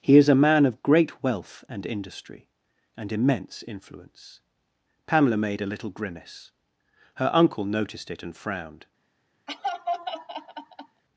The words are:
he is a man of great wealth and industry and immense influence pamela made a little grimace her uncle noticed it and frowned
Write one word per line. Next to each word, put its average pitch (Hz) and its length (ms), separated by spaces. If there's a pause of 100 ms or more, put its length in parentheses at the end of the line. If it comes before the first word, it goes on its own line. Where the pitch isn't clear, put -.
he 139 160
is 143 100
a 143 80
man 151 300
of 123 160
great 165 400
wealth 107 480
and 107 160
industry - 640 (500)
and 110 140
immense 113 500
influence - 800 (640)
pamela 139 320
made 104 240
a 98 60
little 107 240
grimace - 600 (640)
her 131 160
uncle 165 340
noticed 104 440
it 85 140
and 87 120
frowned 85 520 (2250)